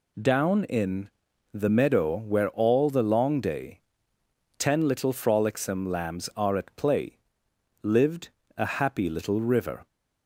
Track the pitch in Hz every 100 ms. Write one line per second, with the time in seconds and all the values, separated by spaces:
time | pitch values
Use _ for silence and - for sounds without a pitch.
0 | _ - 110 131 160 202 - 117 95 95
1 | 98 _ _ _ _ 104 104 107 143 120
2 | 78 90 110 104 101 - 113 123 147 135
3 | 110 110 135 147 98 71 65 - _ _
4 | _ _ _ _ _ _ 143 151 156 131
5 | 131 127 120 107 107 - - 95 95 87
6 | 85 85 - - 101 98 - - 143 117
7 | 64 _ _ _ _ _ _ _ 104 113
8 | 147 170 - _ _ - 110 - 139 -
9 | 87 80 85 104 117 120 87 60 - _
10 | _ _